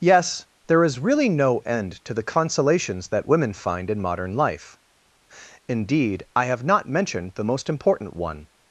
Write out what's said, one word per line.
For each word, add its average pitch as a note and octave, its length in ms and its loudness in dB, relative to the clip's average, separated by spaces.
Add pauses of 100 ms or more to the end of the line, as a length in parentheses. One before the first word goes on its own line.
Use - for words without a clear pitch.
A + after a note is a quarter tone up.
Yes; F3+ 440 4 (180)
there E3 180 6
is C#3+ 140 0
really B3+ 320 2
no C#3 300 2
end A2 460 -4
to A#2 100 -8
the A2 80 -2
consolations D#3+ 840 0
that - 180 -2
women C#3 260 2
find F2+ 340 -4
in G#2 140 -2
modern F#2 340 -4
life. A#2+ 440 -4 (920)
Indeed, A2+ 540 0 (120)
I B2 100 2
have B2 180 -4
not F3+ 260 0
mentioned B2+ 460 -4
the G#2+ 80 -6
most B2 260 -2
important D3 460 -2
one." D#2 320 -8 (220)